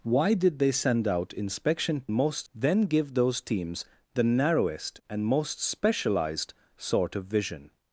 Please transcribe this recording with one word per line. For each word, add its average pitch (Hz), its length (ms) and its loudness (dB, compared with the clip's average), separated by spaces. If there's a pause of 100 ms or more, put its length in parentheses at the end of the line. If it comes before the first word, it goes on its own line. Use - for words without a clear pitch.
Why 139 300 2
did 175 240 2
they 139 140 4
send 117 360 2
out 90 240 0
inspection 147 800 -2
most, 139 420 0
then 151 280 2
give 151 320 0
those 123 260 2
teams 87 460 -4 (300)
the 120 80 2
narrowest 120 840 0
and 107 160 -4
most 143 380 -2
specialized 92 880 -2 (240)
sort 95 400 -2
of 95 80 -4
vision? 95 500 -4 (200)